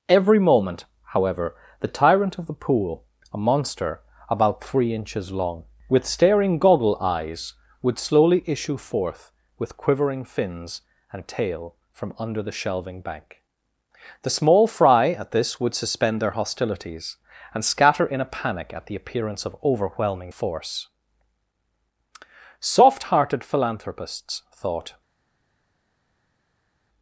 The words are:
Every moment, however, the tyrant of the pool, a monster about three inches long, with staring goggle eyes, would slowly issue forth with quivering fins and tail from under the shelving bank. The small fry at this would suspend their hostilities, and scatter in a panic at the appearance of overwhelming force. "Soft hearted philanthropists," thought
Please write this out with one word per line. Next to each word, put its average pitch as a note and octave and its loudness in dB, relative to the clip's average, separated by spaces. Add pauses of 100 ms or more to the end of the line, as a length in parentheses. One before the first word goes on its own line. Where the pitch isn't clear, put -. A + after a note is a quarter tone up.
Every G3 6
moment, A2 2 (280)
however, F2 0 (240)
the - -4
tyrant F#3+ 2
of F3 -10
the D#3 -10
pool, G2 -2 (280)
a G#2 -8
monster A2 -2 (300)
about G#2+ 0
three A#2+ 0
inches G#2 -8
long, F2 -4 (240)
with B2+ 2
staring G3 2
goggle C#3 4
eyes, E2 -4 (280)
would B2 0
slowly E3+ 4
issue C#3+ -4
forth - -6 (260)
with - -8
quivering C#3 0
fins F2 -8 (300)
and F#2+ -12
tail E2+ -6 (180)
from - -10
under A2 -6
the G2 -8
shelving F#2 -8
bank. D#2+ -14 (840)
The C3 -4
small F#3 4
fry C3+ 4
at G#2 -10
this - -2
would A#2+ 0
suspend A2+ -2
their G#2+ 0
hostilities, G2+ -6 (380)
and A2+ -4
scatter C#3+ 4
in C3 -6
a C3 -4
panic - -8
at E2 -14
the G#2 -8
appearance A2 -6
of F2+ -8
overwhelming G2 -2
force. - -8 (1700)
"Soft - 4
hearted C#3+ 0
philanthropists," - -6 (120)
thought E2+ -6 (2000)